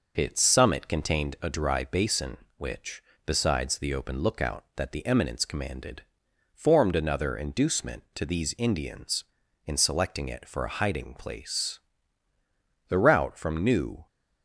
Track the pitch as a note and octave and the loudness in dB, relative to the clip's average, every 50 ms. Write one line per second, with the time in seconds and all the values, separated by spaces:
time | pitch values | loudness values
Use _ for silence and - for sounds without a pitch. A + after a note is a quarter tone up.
0 | _ _ _ - D2 - - - - - - C3 B2+ A2 D2+ C2+ - - E2+ D#2 | _ _ _ -2 -2 -2 0 2 4 4 6 6 6 6 4 0 -2 -2 -2 -2
1 | - - E2 D2+ D2 C#2+ C#2 - - E2 D2 E2 D2+ C#2 C2+ C2 C2+ - - F2 | 0 0 0 0 0 -2 -6 -6 -6 -4 -2 -2 0 0 0 0 -2 -2 0 0
2 | G#2 A2 - - C#2 B1+ - - - _ _ _ - B1+ - - _ - - - | 0 2 0 -2 -2 -6 -10 -12 -18 _ _ _ -8 -8 -8 -8 _ -14 -14 -14
3 | _ _ _ _ _ - D#2 - - D#2+ C#2+ B1+ C2 C2+ - - D2 C#2+ C#2 C2+ | _ _ _ _ _ -2 0 2 2 2 2 2 0 -2 -4 -4 -2 -2 -2 -2
4 | C2 - B1+ C2+ D2+ - - - C2 A#1 G1+ - _ _ _ - C#2 - - D#2+ | -4 -4 -4 0 0 0 0 0 -2 -2 -2 -6 _ _ _ -6 -6 -4 -4 -6
5 | - A#2+ B2+ B2 E2+ B1 A1+ - - - - D2 C2+ C2+ C2+ C2 - - - - | -2 2 2 2 2 0 -2 -6 -6 -4 -4 -6 -6 -6 -8 -8 -10 -12 -12 -14
6 | - _ _ _ _ _ _ _ _ _ _ - - D3+ E3 D#3 B2 F#2+ E2+ E2 | -18 _ _ _ _ _ _ _ _ _ _ 0 4 6 6 6 6 4 4 2
7 | D#2 D#2 C#2+ C#2 D2+ C#2 A#1+ G#1+ D2 D2 C#2+ - C#3 E3 - - - - A1+ A1 | 2 2 0 0 0 -2 -2 -4 -6 -4 0 0 2 2 2 -2 -4 -6 -12 -12
8 | _ _ _ - E2+ D2 F2 E2+ D#2+ C#2+ - - A#2 A#2+ G#2 E2 C#2 A#1+ G1+ - | _ _ _ -6 -4 -2 -2 -2 -2 -4 -4 -2 0 0 0 0 -2 -6 -8 -12
9 | - - - - - _ _ _ _ _ _ _ _ - D2+ - - - C#2 D#2+ | -6 -4 -4 -4 -4 _ _ _ _ _ _ _ _ -4 2 2 2 2 2 0
10 | F#2 - - - C#2+ B1+ A#1+ A#1+ - - - C#2 B1+ A#1 - - G#2 G#2 D#2+ C2+ | 0 0 -2 -6 -6 -6 -8 -10 -12 -8 -6 -6 -4 -4 -2 -2 -2 0 0 -2
11 | - - B1+ - - - A#1+ A1 - - - - - - - - _ _ _ _ | -6 -10 -16 -12 -10 -10 -10 -10 -10 -6 -4 -4 -4 -4 -8 -12 _ _ _ _
12 | _ _ _ _ _ _ _ _ _ _ _ _ _ _ _ _ _ _ F#2+ F#2 | _ _ _ _ _ _ _ _ _ _ _ _ _ _ _ _ _ _ 2 6
13 | G#2+ D3 D3+ F#2 C#2 A#1+ - - - E2 D#2+ D#2+ F2+ A#2+ B2+ F2+ C2 A1+ G1+ - | 6 6 6 6 2 -2 -6 -6 -4 -2 -2 2 2 4 4 2 2 -2 -6 -12
14 | - _ _ _ _ _ _ _ | -16 _ _ _ _ _ _ _